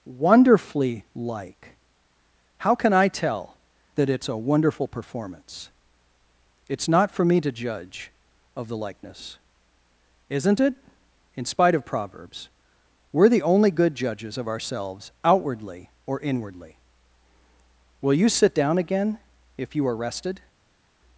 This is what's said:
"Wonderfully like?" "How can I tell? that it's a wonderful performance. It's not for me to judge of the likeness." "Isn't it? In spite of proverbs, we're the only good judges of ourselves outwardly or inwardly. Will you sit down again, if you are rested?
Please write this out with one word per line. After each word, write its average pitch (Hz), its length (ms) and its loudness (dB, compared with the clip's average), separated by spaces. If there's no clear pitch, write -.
"Wonderfully 147 1080 4
like?" 110 640 -10
"How 208 160 0
can 233 180 2
I 190 160 4
tell? 123 500 -4
that 139 140 2
it's 131 180 -4
a 117 100 -6
wonderful 147 480 0
performance. - 840 -14
It's - 200 -6
not 180 220 4
for 180 160 0
me 175 140 4
to 143 120 -2
judge 110 600 -10
of 120 120 -10
the 117 80 -8
likeness." 98 640 -12
"Isn't 180 300 0
it? 269 160 0
In 127 100 -8
spite 175 300 2
of 143 100 -2
proverbs, 95 680 -10
we're 185 180 6
the 220 120 4
only 190 300 4
good 160 240 2
judges 110 420 -6
of 120 100 -8
ourselves 101 600 -8
outwardly 120 680 0
or 135 140 -6
inwardly. 101 580 -8
Will 139 120 2
you 196 160 2
sit - 240 2
down 151 240 0
again, 196 400 -2
if 135 160 -10
you 143 140 -2
are 117 80 -4
rested? 120 460 -8